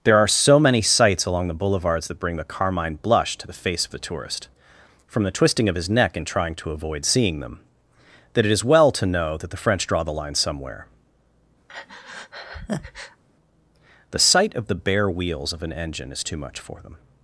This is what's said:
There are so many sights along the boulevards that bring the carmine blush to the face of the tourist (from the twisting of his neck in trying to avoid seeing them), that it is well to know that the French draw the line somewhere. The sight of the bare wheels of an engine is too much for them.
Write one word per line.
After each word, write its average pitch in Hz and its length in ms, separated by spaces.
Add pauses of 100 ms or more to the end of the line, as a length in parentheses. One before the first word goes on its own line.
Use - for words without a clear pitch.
There 110 140
are 104 100
so 143 320
many 127 220
sights 104 460
along 90 200
the 80 120
boulevards 87 480
that 82 120
bring 85 180
the 78 60
carmine 85 580
blush 104 340
to - 100
the 87 60
face 87 320
of - 60
the - 80
tourist - 500 (580)
(from 110 180
the 92 140
twisting 131 300
of 87 80
his 87 140
neck 110 260
in 80 80
trying 82 300
to - 160
avoid 78 340
seeing 95 360
them), 64 200 (720)
that 113 140
it 104 60
is 104 120
well 147 280
to - 120
know 85 320
that 87 140
the - 80
French 101 280
draw 82 160
the 78 100
line 76 220
somewhere. 67 520 (3250)
The - 80
sight - 380
of 107 120
the 98 80
bare 98 340
wheels 85 440
of 82 100
an 80 80
engine 76 400
is - 100
too - 140
much 67 240
for - 220
them. 80 160 (260)